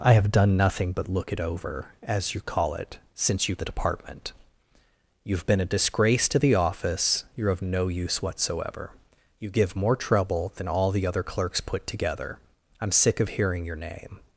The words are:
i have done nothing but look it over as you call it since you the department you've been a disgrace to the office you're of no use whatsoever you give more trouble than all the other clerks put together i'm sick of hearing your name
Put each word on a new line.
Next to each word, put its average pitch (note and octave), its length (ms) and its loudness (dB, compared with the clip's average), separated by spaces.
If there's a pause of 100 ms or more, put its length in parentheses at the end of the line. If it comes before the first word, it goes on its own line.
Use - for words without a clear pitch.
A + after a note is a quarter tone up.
i B2 100 10
have G#2 180 6
done G2+ 260 6
nothing F#2 360 2
but F2+ 160 -4
look F2+ 220 -2
it - 80 -2
over E2 600 -6
as G#2 320 -4
you - 80 -6
call D#2+ 320 -2
it - 240 -10 (160)
since - 340 0
you - 80 -2
the - 80 -8
department - 720 -6 (920)
you've F#2+ 200 -2
been G2 160 4
a F2+ 60 0
disgrace A2 640 2
to C#3+ 100 2
the C#3 160 4
office E2+ 720 0 (120)
you're G#2 140 0
of F2+ 100 -2
no F#2 260 0
use F2+ 360 -4
whatsoever - 680 -6 (460)
you G#2 120 -8
give G#2 260 2
more A2 180 2
trouble F#2+ 600 0
than F#2 140 -6
all F#2+ 220 2
the F#2+ 140 0
other F#2 180 -2
clerks - 380 -4
put - 260 -6
together D2+ 520 -6 (420)
i'm G2+ 100 -2
sick - 300 2
of G#2 80 2
hearing F2+ 380 -2
your E2 100 -8
name E2 460 -12 (140)